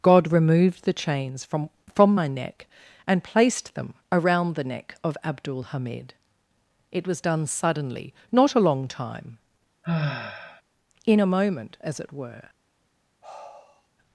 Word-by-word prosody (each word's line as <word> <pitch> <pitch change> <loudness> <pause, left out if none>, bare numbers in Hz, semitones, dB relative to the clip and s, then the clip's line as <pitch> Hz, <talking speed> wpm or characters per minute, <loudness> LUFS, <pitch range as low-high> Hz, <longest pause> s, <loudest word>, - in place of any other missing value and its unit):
God 180 -2 +7
removed 170 +2 +4
the 190 - +2
chains 135 -6 -4
from 155 +1 -5 0.2
from 205 0 +7
my 180 -6 +2
neck 135 -2 -9 0.4
and 185 -2 +2
placed 225 +4 +2
them - - -9 0.2
around 175 -1 +2
the 150 - -3
neck 130 -2 -10
of 160 -4 -3
Abdul 135 -4 -6
Hamid. 125 - -9 0.8
It 180 0 -5
was 180 -7 -3
done 160 -2 -1
suddenly, 150 -6 -3 0.2
not 260 +3 +5
a 240 - +6
long 135 -8 +2
time, 115 -2 -11 1.7
in 220 -3 +6
a 200 - +4
moment 190 +1 -1
as 155 -5 -7
it - - -12
were. 120 -5 -13
165 Hz, 130 wpm, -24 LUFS, 135-185 Hz, 1.7 s, God